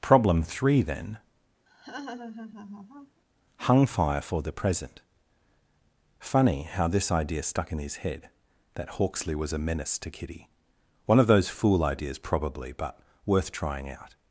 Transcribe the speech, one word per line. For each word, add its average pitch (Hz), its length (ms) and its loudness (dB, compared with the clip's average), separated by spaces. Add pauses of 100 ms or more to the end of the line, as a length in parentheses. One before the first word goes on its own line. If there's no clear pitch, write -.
Problem 104 400 6
Three, 135 400 2
then, 92 380 -6 (2500)
hung 131 260 4
fire 73 380 0
for 85 180 -4
the 76 120 -6
present. - 480 -4 (1160)
Funny, 104 440 2
how 85 260 -2
this 95 220 0
idea 78 320 0
stuck - 280 -4
in 78 80 -4
his 71 180 -8
head, - 360 -8 (440)
that - 160 -8
Hawksley 90 440 -2
was 76 180 -4
a 76 60 -4
menace 78 400 -4
to - 120 -10
Kitty. - 380 -14 (580)
One 113 120 6
of 120 80 6
those 101 220 6
fool 95 340 2
ideas, 69 360 -4
probably, 67 520 -4
but - 300 -10 (260)
worth 95 240 2
trying 69 400 -6
out. - 260 -16 (140)